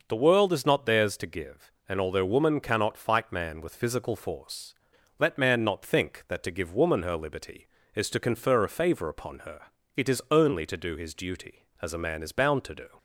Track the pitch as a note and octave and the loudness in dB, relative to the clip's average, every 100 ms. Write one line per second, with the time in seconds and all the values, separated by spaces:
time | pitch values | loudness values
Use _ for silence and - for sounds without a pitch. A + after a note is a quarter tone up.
0 | _ A2 D3 G3 G3+ D#3+ D3 C#3+ - A2+ | _ 4 6 6 4 2 2 2 4 4
1 | G#2+ - F2+ E2 C#2 - - _ - G2 | 2 -2 -8 -8 -10 -16 -20 _ -6 -2
2 | F#2 F#2+ F#2 B2 D#3 D3 - A2+ G#2+ - | 0 0 2 2 2 0 0 0 0 -2
3 | - A2 - F#2 E2 D#2 D#2+ - A#2+ A#2+ | 0 0 0 -6 -6 -8 -12 -4 -2 -2
4 | A#2+ G#2 - D2 - - - _ _ _ | -4 -6 -6 -8 -10 -16 -16 _ _ _
5 | _ _ E3 - C3 B2 A2 F#2+ - D#3+ | _ _ -2 2 2 4 2 -2 0 0
6 | D#2+ - - F2+ - E2+ E2+ F#2+ E3+ B2+ | 0 -8 -8 -6 -6 -6 -4 2 2 2
7 | F2 E2 D#2 - - - _ _ _ - | 0 -4 -6 -10 -14 -18 _ _ _ -6
8 | G#2 A#2+ B2 A2+ - B2 F#2+ - F3 D3+ | -4 -2 -2 -2 2 2 2 0 0 0
9 | D#2+ - - C#2 - D2 - _ _ - | -4 -6 -12 -14 -16 -16 -20 _ _ -4
10 | B2+ B2 - D3+ D#3 F2+ D#2 F2+ F2 E2 | -2 -2 4 4 4 2 -4 -6 -6 -6
11 | E2 - F2+ F2+ - _ _ _ E2 E2 | -8 -8 -8 -8 -12 _ _ _ -8 -4
12 | E2 D#2 D#2 - C#3 C#3 - C#2+ - - | -4 -6 -6 0 2 2 -2 -16 -18 -20